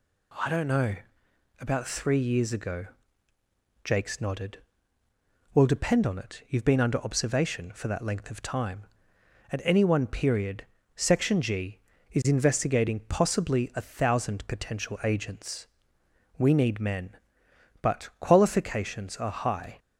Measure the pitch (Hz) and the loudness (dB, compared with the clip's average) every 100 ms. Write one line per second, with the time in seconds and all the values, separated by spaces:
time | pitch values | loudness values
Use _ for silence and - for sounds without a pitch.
0 | _ _ _ - 135 165 147 135 120 95 | _ _ _ -8 -4 -2 0 0 0 -2
1 | - _ _ _ _ _ 123 135 117 - | -12 _ _ _ _ _ -4 -4 -4 -4
2 | 143 139 123 123 113 113 98 87 92 _ | 0 2 2 0 0 -2 -4 -8 -10 _
3 | _ _ _ _ _ _ _ _ - 101 | _ _ _ _ _ _ _ _ 0 0
4 | - - 104 95 98 - _ _ _ _ | 0 -6 -6 -6 -10 -12 _ _ _ _
5 | _ _ _ _ _ 147 131 135 - 240 | _ _ _ _ _ 4 4 4 2 2
6 | 156 92 - - _ 127 127 135 120 113 | 2 -4 -10 -18 _ 0 4 4 4 0
7 | 110 - 110 127 165 - 87 - 110 98 | -2 -4 -2 0 0 -4 -12 -8 -6 -4
8 | 113 101 - 107 - 127 107 101 104 _ | -4 -6 -8 -12 -6 -4 -4 -8 -16 _
9 | _ _ _ _ _ 139 170 190 190 156 | _ _ _ _ _ -4 2 4 6 4
10 | 127 - 139 113 98 98 - _ _ - | 2 0 2 2 -2 -8 -14 _ _ -8
11 | - 175 - 202 113 95 92 - _ _ | 2 2 4 0 0 -2 -4 -12 _ _
12 | _ - 131 139 143 - 143 127 113 110 | _ 0 2 4 4 2 0 2 2 -2
13 | - - 175 - 160 131 120 - - - | -6 0 0 0 0 0 -2 -8 -12 -2
14 | 131 120 - 104 - 110 - 107 - 104 | 2 2 0 -6 -6 -8 -6 -8 -8 -4
15 | 113 104 - 98 - - - _ _ _ | -2 -2 -4 -10 -12 -12 -14 _ _ _
16 | _ _ _ - 127 151 120 104 107 95 | _ _ _ 0 4 4 2 0 -4 -4
17 | 90 - _ _ _ _ _ _ 117 - | -8 -18 _ _ _ _ _ _ -2 -2
18 | - _ - 180 202 202 - 113 98 - | -10 _ 6 6 8 2 -2 -6 -6 -8
19 | 95 - 117 - 131 92 85 - _ | -12 -6 -6 -4 -4 -4 -8 -18 _